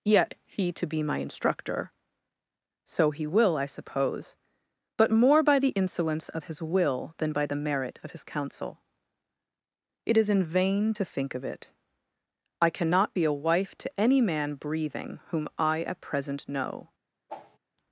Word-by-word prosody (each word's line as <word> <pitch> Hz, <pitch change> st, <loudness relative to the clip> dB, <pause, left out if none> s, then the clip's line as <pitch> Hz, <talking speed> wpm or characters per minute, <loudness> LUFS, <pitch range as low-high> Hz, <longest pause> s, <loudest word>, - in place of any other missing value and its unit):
yet 210 Hz, 0 st, +4 dB
he 185 Hz, -4 st, -2 dB
to 175 Hz, -, -4 dB
be 155 Hz, 0 st, -2 dB
my 150 Hz, -, -1 dB
instructor! 70 Hz, 0 st, -3 dB, 0.9 s
So 150 Hz, -1 st, +2 dB
he 150 Hz, +1 st, -5 dB
will, 190 Hz, -1 st, +4 dB
I 140 Hz, -, 0 dB
suppose; 135 Hz, -1 st, -4 dB, 0.6 s
but 220 Hz, 0 st, +5 dB
more 260 Hz, +8 st, +7 dB
by 290 Hz, -2 st, +6 dB
the 270 Hz, 0 st, +3 dB
insolence 170 Hz, -6 st, -1 dB
of 160 Hz, -2 st, -7 dB
his 160 Hz, -1 st, -10 dB
will 165 Hz, -4 st, 0 dB
than 155 Hz, -1 st, -1 dB
by 145 Hz, -1 st, 0 dB
the 145 Hz, 0 st, -4 dB
merit 145 Hz, -3 st, -2 dB
of 155 Hz, -, -10 dB
his 165 Hz, -, -14 dB
counsel. 145 Hz, -2 st, -6 dB, 1.3 s
It 230 Hz, -, +3 dB
is 220 Hz, -1 st, +5 dB
in 195 Hz, -2 st, +4 dB
vain 190 Hz, +5 st, +2 dB
to 210 Hz, -2 st, -2 dB
think 135 Hz, -6 st, -5 dB
of 130 Hz, +1 st, -6 dB
it. -, -, -8 dB, 0.9 s
I 170 Hz, -, +7 dB
cannot 180 Hz, +4 st, +2 dB
be 175 Hz, -4 st, +1 dB
a 150 Hz, -, +3 dB
wife 165 Hz, +6 st, 0 dB
to -, -, -6 dB
any 255 Hz, +5 st, +5 dB
man 150 Hz, -9 st, 0 dB
breathing 155 Hz, +1 st, -5 dB
whom 155 Hz, -3 st, -2 dB
I 160 Hz, +1 st, +2 dB
at 180 Hz, -, -6 dB
present 140 Hz, 0 st, -4 dB
know. 135 Hz, -2 st, -5 dB
160 Hz, 160 wpm, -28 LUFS, 150-195 Hz, 1.3 s, more